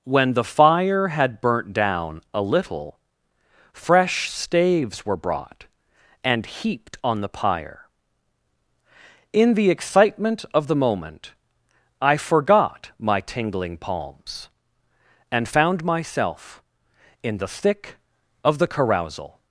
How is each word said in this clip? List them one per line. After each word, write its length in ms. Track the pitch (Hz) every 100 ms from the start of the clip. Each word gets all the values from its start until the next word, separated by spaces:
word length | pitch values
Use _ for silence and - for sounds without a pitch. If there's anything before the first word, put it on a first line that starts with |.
When 300 | 131 135 131
the 100 | 120
fire 680 | 110 - 151 165 190 196 196
had 320 | 156 131 110
burnt 320 | 120 120 104
down 480 | 101 104 87 80 78 _
a 80 | 107
little, 560 | 98 160 - 80 73 _ _ _ _ _ _ _ _
fresh 600 | - - 175 180 - -
staves 760 | - - 170 180 175 120 -
were 100 | 104
brought 500 | 92 90 76 67 - - _ _ _ _ _
and 220 | 127 117
heaped 520 | 104 - 226 165 - -
on 180 | 127 107
the 80 | 101
pyre. 520 | - 104 85 71 71 - _ _ _ _ _ _ _ _ _ _ _ - _ _
In 220 | 208 233
the 160 | 220 196
excitement 760 | 170 - 190 208 - 220 226 -
of 140 | 151 147
the 80 |
moment 580 | 151 127 98 80 78 - _ _ _ _ _ _ _
I 160 | 135 147
forgot 720 | - 160 139 208 127 - - _
my 240 | 107 98
tingling 560 | - 127 110 95 87 85
palms, 720 | - 90 71 - - - - _ _ _ _ _ _ _ _
and 160 | 120 117
found 360 | 151 160 185
myself 800 | 170 165 160 - 98 82 - - _ _ _ _ _ _
in 160 | 120 104
the 100 | 95
thick 500 | - 202 202 - - _ _ _ _
of 140 | - 151
the 100 | 170
carousal. 720 | - 123 95 82 73 73 _ _